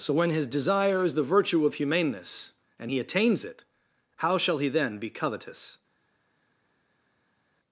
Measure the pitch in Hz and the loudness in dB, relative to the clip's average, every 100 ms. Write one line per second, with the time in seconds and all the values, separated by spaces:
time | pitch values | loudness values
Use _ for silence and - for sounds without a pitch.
0 | - 147 170 160 135 143 135 196 196 190 | 0 2 2 0 0 0 2 2 2 2
1 | 180 147 131 196 - 170 147 147 143 170 | 0 0 2 2 4 2 2 0 0 0
2 | 156 101 - - - _ _ _ 117 135 | 0 -2 -8 -10 -12 _ _ _ -4 -4
3 | - 185 233 170 95 - _ _ _ _ | -2 2 2 2 -2 -12 _ _ _ _
4 | _ - 165 185 - 151 143 147 131 104 | _ -4 0 2 2 2 2 0 0 -4
5 | 107 - 151 107 - - - - _ _ | -10 -4 -4 -4 -10 -14 -14 -16 _ _
6 | _ _ _ _ _ _ _ _ _ _ | _ _ _ _ _ _ _ _ _ _
7 | _ _ _ _ _ _ _ | _ _ _ _ _ _ _